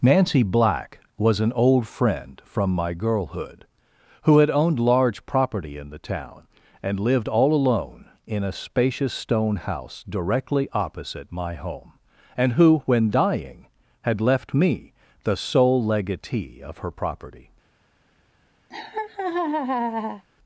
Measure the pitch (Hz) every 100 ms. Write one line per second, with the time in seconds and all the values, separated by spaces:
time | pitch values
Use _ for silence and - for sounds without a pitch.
0 | 123 170 185 139 104 117 113 82 - -
1 | _ - 110 101 110 120 127 131 113 -
2 | 120 76 65 67 - - 98 90 85 87
3 | 110 110 82 82 - - - _ _ _
4 | _ _ - 151 147 143 165 131 120 123
5 | 127 107 - 135 131 101 78 71 71 76
6 | - 90 64 - - _ _ _ 98 98
7 | 107 131 110 113 139 151 131 110 67 -
8 | - _ - 104 98 - - - 127 -
9 | 135 - - 113 110 101 - 76 62 -
10 | - 95 87 120 - 139 139 107 87 -
11 | 73 76 71 90 87 80 82 69 - _
12 | _ _ _ - 127 120 170 160 - 120
13 | 110 123 190 131 67 - - _ _ _
14 | - 107 113 131 - 135 180 113 - _
15 | _ _ - 98 - 135 127 127 110 107
16 | 98 92 - 120 71 62 69 - 90 -
17 | 85 76 - - - _ _ _ _ _
18 | _ _ _ _ _ _ _ - - 440
19 | 427 - 381 339 320 302 254 254 233 226
20 | 226 208 _ _